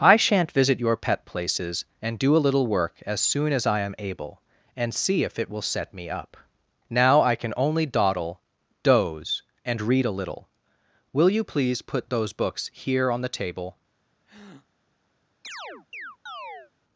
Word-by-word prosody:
"I - - +11
shan't 195 -6 +3
visit 135 -1 +3
your 115 -1 +1
pet - - -2
places 85 0 -3 0.2
and 115 +1 -4
do 135 +6 +4
a 160 - +6
little 140 -2 +3
work 95 -7 -2
as 105 -1 -2
soon 145 +10 +2
as 130 -4 0
I 105 0 +2
am 100 0 -4
able, 95 -7 -8 0.3
and 120 -1 -3
see 195 -1 +2
if - - -6
it 115 - -2
will 105 0 -7
set - - -3
me 90 -3 -10
up. - - -8 0.5
Now 130 +5 +6
I 120 - +3
can 115 -1 -6
only 155 +5 +1
dawdle, 90 - 0 0.4
doze, 80 -1 +2 0.2
and 120 -2 -3
read 125 +4 +2
a - - -2
little. 95 -2 -7 0.7
Will 160 +7 +5
you 220 +3 0
please 125 - -1
put 130 - -5
those 110 -4 -2
books - - -3
here 130 -1 0
on 120 +1 -2
the 125 - -3
table? 90 -6 -7
120 Hz, 160 wpm, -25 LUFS, 100-135 Hz, 0.7 s, I